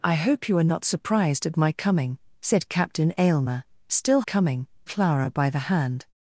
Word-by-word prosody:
"I 170 -1 +3
hope 245 - 0
you 190 - +3
are 170 - +3
not 165 0 +1
surprised 180 -5 0
at 165 0 -4
my 155 -1 +3
coming," 155 -8 -1 0.2
said 200 -7 +1
Captain 170 -2 0
Aylmer, 135 -8 +1 0.2
still 270 +1 +3
coming 165 - -1 0.2
Clara 155 -10 0
by 140 +1 0
the 140 -1 -4
hand. 135 -9 -1
165 Hz, 170 wpm, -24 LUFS, 140-185 Hz, 0.2 s, I